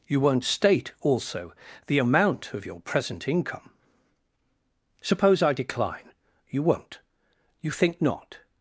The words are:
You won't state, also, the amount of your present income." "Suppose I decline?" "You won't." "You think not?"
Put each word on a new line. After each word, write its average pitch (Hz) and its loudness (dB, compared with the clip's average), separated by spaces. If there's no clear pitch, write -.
You 139 0
won't 135 4
state, - 2
also, 107 -2
the 143 2
amount 143 2
of 104 -8
your 90 -10
present - -4
income." - -4
"Suppose 196 2
I 151 2
decline?" 117 -6
"You 139 -4
won't." - -2
"You 156 -6
think 170 0
not?" - -2